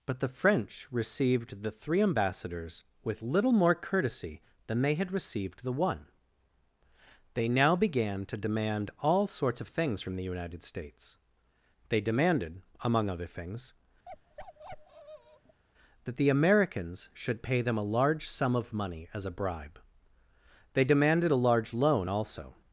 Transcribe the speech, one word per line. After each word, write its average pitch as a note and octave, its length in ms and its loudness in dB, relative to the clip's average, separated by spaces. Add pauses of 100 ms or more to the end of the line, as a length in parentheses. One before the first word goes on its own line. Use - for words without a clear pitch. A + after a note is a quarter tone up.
But C3 140 -6
the C3 100 -2
French E3+ 640 0
received A#2 720 0
the G#2+ 80 -2
three E3 300 -2
ambassadors F#2 840 0 (200)
with A2 180 -4
little F3+ 300 2
more F3 240 6
courtesy B2+ 680 -4 (260)
than A2+ 140 0
they C#3+ 140 2
had F3+ 160 -4
received G#2 520 -6
the B2+ 100 -4
one. C3 320 -2 (1300)
They A#2 140 0
now C3+ 280 4
began A#2 500 0
to A2+ 120 -6
demand G#2+ 540 -2 (100)
all F3+ 260 2
sorts C3 340 -2
of C#3 60 -8
things C#3+ 340 -2
from F#2 180 -6
the F#2 60 -6
United F2 400 -8
States; - 540 -12 (720)
they A2+ 100 2
demanded, A2 600 0 (220)
among A2+ 260 2
other F2 180 -6
things, F#2+ 460 -10 (2250)
that B2 140 -10
the C#3+ 120 2
Americans C#3+ 840 2
should - 300 -6
pay B2 180 -2
them A2+ 160 0
a G#2 160 -2
large D3 340 0
sum B2 280 0
of A2+ 180 -2
money F2+ 400 -6
as G2 120 -6
a F#2 60 -4
bribe. E2 480 -6 (960)
They C3+ 100 4
demanded D3+ 480 4
a B2 140 4
large A#2 280 4
loan A#2 360 2
also. F#2 480 -4 (180)